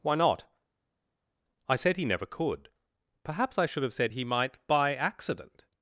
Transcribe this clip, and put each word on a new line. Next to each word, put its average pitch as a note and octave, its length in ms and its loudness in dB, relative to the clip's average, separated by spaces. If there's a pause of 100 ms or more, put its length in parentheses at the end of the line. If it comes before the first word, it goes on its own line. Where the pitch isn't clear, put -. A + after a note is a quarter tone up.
"Why D3+ 120 2
not?" D#3 300 4 (1200)
"I C3 80 2
said F3+ 220 2
he F3 80 -2
never F#2+ 200 0
could. F#2+ 440 -6 (540)
Perhaps G3 340 -4
I F3 80 4
should C#3+ 180 -4
have A#2+ 100 -4
said A#2 200 0
he B2+ 120 -6
might B2 440 -2
by C#3+ 260 2
accident. - 720 -6 (160)